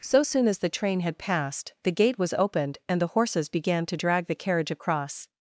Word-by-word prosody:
So 265 +2 +5
soon 270 -5 +2
as 200 -3 +2
the 175 - 0
train 190 +1 -1
had 170 -2 -3
passed, 145 -8 -3
the 185 - +2
gate 225 +8 +3
was 180 -2 0
opened 145 -8 0
and 180 -1 0
the 175 - +1
horses 190 -7 +1
began 170 +1 0
to 175 - -4
drag 175 +1 +1
the 165 - -2
carriage 165 -4 -1
across. 150 -3 -3
175 Hz, 220 wpm, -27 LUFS, 165-195 Hz, -, So